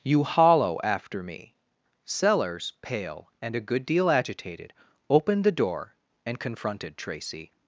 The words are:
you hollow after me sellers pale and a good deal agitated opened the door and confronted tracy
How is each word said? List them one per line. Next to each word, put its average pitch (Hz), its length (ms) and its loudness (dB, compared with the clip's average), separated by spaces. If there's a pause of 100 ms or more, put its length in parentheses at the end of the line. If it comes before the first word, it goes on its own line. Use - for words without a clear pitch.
you 147 200 2
hollow 151 600 4
after 101 380 -4
me - 340 -14 (500)
sellers 123 760 0
pale 90 500 -8 (100)
and 113 140 -6
a 117 60 -2
good 123 240 -2
deal 175 240 2
agitated 107 640 -2 (360)
opened 196 340 4
the 208 80 6
door 95 440 -2 (300)
and 120 140 -8
confronted 104 580 -6
tracy 80 540 -12 (160)